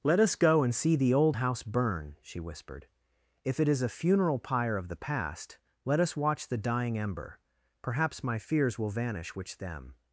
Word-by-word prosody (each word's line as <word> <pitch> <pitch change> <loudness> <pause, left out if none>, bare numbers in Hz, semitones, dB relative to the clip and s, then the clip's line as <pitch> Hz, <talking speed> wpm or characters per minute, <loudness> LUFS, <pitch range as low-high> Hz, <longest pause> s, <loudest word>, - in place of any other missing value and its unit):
"Let 155 +7 +4
us 220 -2 +5
go 160 -3 +6
and 120 -1 +1
see 160 +7 +3
the 130 -4 +3
old 150 +1 +4
house 125 0 -1
burn," 105 -11 -2
she - - -12
whispered. 80 -3 -12 0.6
"If 130 +1 -3
it 155 - +3
is 145 -3 +2
a 125 - +1
funeral 175 - +2
pyre 120 -3 -1
of 95 -2 -6
the 85 - -8
past, - - -6 0.3
let 145 +4 +2
us 175 -2 +2
watch 150 0 -1
the 125 - -3
dying 120 +1 -1
ember. 100 -5 -7 0.4
Perhaps 160 +6 -2
my 120 -3 -2
fears 130 0 0
will 110 -1 -2
vanish 105 -5 -5
which 95 -1 -9
them." 75 -9 -11
125 Hz, 195 wpm, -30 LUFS, 105-150 Hz, 0.6 s, go